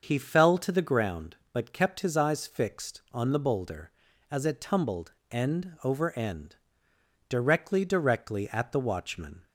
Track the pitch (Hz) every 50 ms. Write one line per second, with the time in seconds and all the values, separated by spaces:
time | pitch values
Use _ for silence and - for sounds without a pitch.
0 | - - 147 135 - - - 160 160 170 180 180 - - 175 185 165 - 139 120
1 | 110 98 87 82 80 80 - _ _ _ - 123 113 - - - 180 190 - -
2 | - 180 151 156 147 151 151 143 - - - - 123 104 - - - - - -
3 | _ _ - 123 120 131 139 147 139 139 117 95 90 - 92 78 82 - _ _
4 | _ _ _ _ _ _ 147 139 135 156 143 - - - 202 190 165 117 95 87
5 | 82 - _ _ _ _ - 120 123 139 156 175 180 185 165 - - 131 135 135
6 | 160 170 - 120 113 107 90 78 73 80 - _ _ _ _ _ _ _ _ _
7 | _ _ _ _ _ _ - 120 120 139 156 170 - - 202 190 196 180 196 185
8 | 151 131 117 - - - 110 101 101 - - 113 120 - - 143 127 117 98 90
9 | - - - - 82 73 78 87 - _